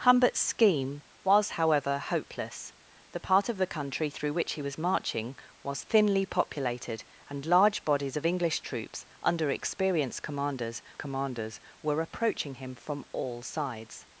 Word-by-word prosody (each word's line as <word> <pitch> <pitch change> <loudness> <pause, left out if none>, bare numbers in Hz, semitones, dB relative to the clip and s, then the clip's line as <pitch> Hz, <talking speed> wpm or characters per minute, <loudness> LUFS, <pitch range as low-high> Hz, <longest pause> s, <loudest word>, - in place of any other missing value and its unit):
Humbert's 250 0 +6
scheme 145 - +3 0.2
was, 200 +2 +5
however, 145 -4 +2
hopeless. - - -4 0.4
The - - -4
part 195 +4 +3
of 230 - -1
the 185 -1 +2
country 150 -1 -2
through 150 0 -3
which 170 +2 0
he 150 - -5
was 140 +1 -5
marching 135 -8 -1 0.3
was 140 0 -3
thinly 205 -3 +4
populated, 125 - -2 0.3
and 140 0 -6
large 185 +6 +5
bodies 140 -2 +1
of 150 - -2
English 170 -1 +2
troops, - - -6 0.2
under 160 -4 +2
experienced 170 -3 0
commanders 140 -6 -3 0.2
commanders, 135 -6 -4 0.2
were 150 +1 +1
approaching 165 - -2
him 130 -1 -8
from 145 +2 -7
all 120 -2 -4
sides. 120 -4 -6
145 Hz, 145 wpm, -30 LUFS, 135-180 Hz, 0.4 s, Humbert's